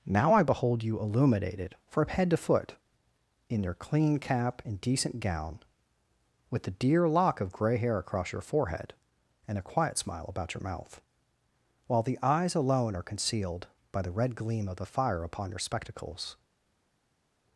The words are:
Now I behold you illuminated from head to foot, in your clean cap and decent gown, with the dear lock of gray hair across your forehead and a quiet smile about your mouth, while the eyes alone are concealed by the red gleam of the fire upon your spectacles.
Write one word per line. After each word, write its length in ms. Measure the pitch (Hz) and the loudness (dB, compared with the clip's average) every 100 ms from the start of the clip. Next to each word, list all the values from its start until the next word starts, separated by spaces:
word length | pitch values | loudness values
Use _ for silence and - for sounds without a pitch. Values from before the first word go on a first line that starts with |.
Now 280 | - 98 143 | 2 2 6
I 100 | 220 | 6
behold 400 | 143 120 123 117 | 6 4 2 2
you 160 | 113 110 | 0 -2
illuminated 760 | 107 113 143 104 92 90 90 - _ | 0 4 6 4 0 -4 -8 -10 _
from 200 | - 202 | 0 2
head 240 | - 180 | 2 2
to 60 | 165 | 2
foot, 380 | - 123 - - _ _ _ _ _ _ _ | 4 2 2 -16 _ _ _ _ _ _ _
in 140 | 113 | -2
your 120 | 92 | 0
clean 420 | 87 - 151 156 147 | -4 -2 2 4 2
cap 440 | - 127 123 - | 0 0 0 -4
and 160 | - 98 | -8 -4
decent 380 | 120 131 - 120 | 0 0 -2 -2
gown, 400 | 104 82 78 78 _ _ _ _ _ _ _ _ _ | -2 -2 -4 -10 _ _ _ _ _ _ _ _ _
with 140 | 113 | -6
the 80 | - | -6
dear 360 | 92 127 165 175 | 0 2 4 4
lock 320 | 160 180 - | 4 2 2
of 120 | 95 | -6
gray 260 | - 107 117 | 0 0 2
hair 220 | 120 104 | 2 0
across 320 | - 95 87 | -2 -4 -2
your 100 | 98 | -8
forehead 520 | - 151 123 82 - - _ _ _ _ - | -2 -2 0 -4 -8 -16 _ _ _ _ -6
and 100 | 101 | -6
a 60 | |
quiet 340 | - - 156 - | -2 0 0 -2
smile 280 | - 85 80 | -6 -8 -8
about 260 | 95 87 | -8 -6
your 100 | - | -6
mouth, 380 | 95 85 - - _ _ _ _ _ _ _ _ | -6 -8 -10 -20 _ _ _ _ _ _ _ _
while 180 | - 120 | 0 0
the 140 | 110 123 | 2 0
eyes 320 | 127 156 180 | 2 2 2
alone 400 | 170 131 131 117 | 0 2 2 2
are 80 | 90 | -2
concealed 640 | - 104 - 113 92 85 - _ _ | -6 -6 -2 -2 -2 -6 -10 _ _
by 100 | 98 | -4
the 100 | 90 | -2
red 240 | 92 123 | 0 -2
gleam 320 | 113 110 113 101 | -2 -4 -2 -4
of 100 | 90 | -6
the 80 | |
fire 380 | 92 - 131 87 | -6 -2 0 0
upon 280 | 85 - 95 | -4 -6 -6
your 80 | 92 | -6
spectacles. 800 | - - - - - 90 - - _ _ _ _ _ _ _ _ _ _ _ | -6 -6 -6 -12 -12 -10 -12 -14 _ _ _ _ _ _ _ _ _ _ _